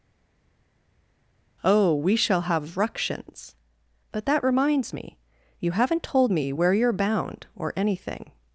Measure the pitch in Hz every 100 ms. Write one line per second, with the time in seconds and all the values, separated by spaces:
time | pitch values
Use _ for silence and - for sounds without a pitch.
0 | _ _ _ _ _ _ _ _ _ _
1 | _ _ _ _ _ _ 175 208 190 147
2 | 160 226 - 180 170 165 151 175 220 -
3 | - - - - - _ _ _ _ _
4 | _ 214 240 294 262 254 285 294 - -
5 | - - _ _ _ _ 170 180 254 330
6 | - 269 254 170 143 143 175 202 240 190
7 | 202 214 - - - - 156 - 208 185
8 | - - - _ _